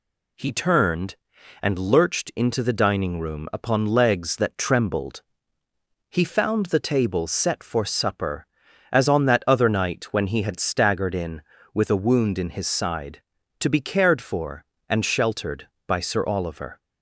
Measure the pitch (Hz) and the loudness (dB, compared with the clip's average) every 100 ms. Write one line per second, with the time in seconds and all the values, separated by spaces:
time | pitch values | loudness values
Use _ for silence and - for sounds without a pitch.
0 | _ _ _ _ 143 - 180 165 95 82 | _ _ _ _ -6 -4 0 2 2 0
1 | 92 - _ _ - - 101 92 92 135 | -6 -10 _ _ -20 -4 -2 0 4 4
2 | 175 - - - 120 123 120 113 104 101 | 4 -2 -8 -2 -2 0 -2 2 2 2
3 | 95 85 80 76 78 - 123 110 107 117 | -2 -2 -6 -6 -8 -8 -2 0 2 4
4 | 120 92 85 - 104 - - 127 107 80 | 4 2 -2 -4 -4 -2 0 2 2 -2
5 | 69 - _ _ _ _ _ _ _ _ | -6 -14 _ _ _ _ _ _ _ _
6 | _ - 175 - 208 220 185 156 - 143 | _ -2 0 0 0 -2 0 -2 0 0
7 | 117 90 82 - 175 - - 117 104 - | 0 0 -2 0 -2 -4 -2 -2 -2 -2
8 | 107 - 82 73 _ _ _ _ _ 131 | -2 -2 -6 -6 _ _ _ _ _ 2
9 | 131 147 139 120 - 127 117 104 92 - | 4 4 4 2 4 4 4 2 0 -4
10 | - 104 98 113 104 92 - - 107 95 | -4 -2 0 0 -2 -2 -2 2 2 2
11 | 95 90 85 80 _ _ _ - 110 101 | -2 -2 -4 -8 _ _ _ -2 2 2
12 | 104 123 107 92 87 98 87 - 90 82 | 4 4 2 0 -4 -4 -4 -2 -2 -4
13 | 71 76 _ _ _ _ 147 147 - 196 | -8 -16 _ _ _ _ 0 0 0 2
14 | 185 139 - 90 78 71 _ _ _ 110 | 2 2 -2 -6 -6 -10 _ _ _ -2
15 | 107 - 113 - 82 71 - _ - 90 | 0 0 0 -2 -6 -8 -12 _ -4 -2
16 | - 110 - 101 85 - 64 - _ _ | 0 -2 -2 -2 -4 -8 -14 -14 _ _